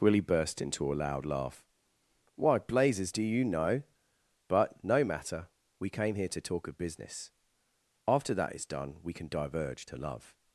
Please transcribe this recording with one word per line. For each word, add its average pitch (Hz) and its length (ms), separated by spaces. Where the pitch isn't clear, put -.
Willie 104 180
burst 80 420
into 69 300
a 73 40
loud 71 300
laugh. 67 400
"Why, 143 220
Blazes, 113 560
do 107 100
you 110 220
know? 95 400
But, - 360
no 123 200
matter; 85 460
we 98 100
came 107 260
here 98 140
to 82 120
talk - 280
of 69 80
business; - 540
after 139 260
that 92 220
is 85 100
done 71 380
we 85 100
can 82 140
diverge 73 600
to - 100
love." 64 400